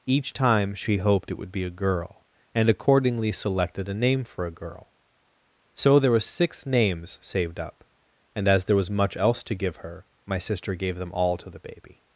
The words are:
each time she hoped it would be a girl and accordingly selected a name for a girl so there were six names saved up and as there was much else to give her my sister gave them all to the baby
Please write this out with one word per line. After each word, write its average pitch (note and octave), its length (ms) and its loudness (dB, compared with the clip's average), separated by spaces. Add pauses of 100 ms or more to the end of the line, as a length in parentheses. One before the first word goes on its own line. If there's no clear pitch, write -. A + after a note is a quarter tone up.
each C3+ 280 -2
time G#2+ 400 2
she G2+ 240 -2
hoped G2+ 340 2
it F2+ 60 -4
would F#2 140 -10
be F#2 120 -4
a F2+ 60 -4
girl F2+ 560 -4 (280)
and A2 160 4
accordingly A#2+ 640 2
selected F#2+ 560 -2
a G2 60 -6
name B2+ 300 0
for F#2 220 -6
a E2+ 60 -8
girl - 420 -14 (800)
so C#3+ 260 6
there C3 120 4
were A#2 80 6
six - 460 -2
names G2+ 560 0
saved F2 380 -4
up - 240 -10 (520)
and G2+ 120 0
as G2 180 4
there G#2 100 4
was F#2+ 140 0
much G2+ 260 0
else - 280 0
to - 120 -6
give F#2 220 -4
her E2+ 280 -14 (200)
my G2 120 -4
sister F#2+ 380 -4
gave F2+ 220 -4
them F2+ 160 -8
all F2+ 240 0
to - 120 -14
the F2 100 -16
baby - 440 -18 (120)